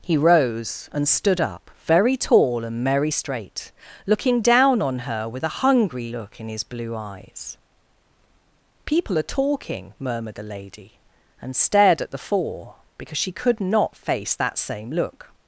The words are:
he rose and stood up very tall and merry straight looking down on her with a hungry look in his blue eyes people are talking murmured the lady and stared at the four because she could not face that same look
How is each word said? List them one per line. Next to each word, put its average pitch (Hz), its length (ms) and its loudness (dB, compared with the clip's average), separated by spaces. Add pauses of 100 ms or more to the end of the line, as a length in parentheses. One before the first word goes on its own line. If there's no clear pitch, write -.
he 165 140 0
rose 139 760 2
and 196 140 -2
stood 190 340 2
up 98 300 -4 (140)
very 208 320 4
tall 127 480 4
and 117 180 -4
merry 139 280 2
straight - 640 -6 (340)
looking 240 360 2
down 240 400 4
on 131 180 -2
her 113 280 -4
with 127 160 -6
a - 200 -6
hungry 196 460 2
look 117 300 -10
in 113 80 -8
his 110 160 -6
blue 117 300 -6
eyes 101 640 -12 (1300)
people 294 340 0
are 156 40 0
talking 165 760 -4
murmured 117 400 -6
the 107 80 -10
lady 101 500 -14 (460)
and 127 160 -8
stared 202 460 6
at - 100 -4
the 135 60 -8
four 101 580 -4 (220)
because - 200 -10
she - 140 -4
could 240 280 0
not 196 380 0
face 113 360 -4
that - 240 -2
same 113 340 -6
look 151 420 -4 (140)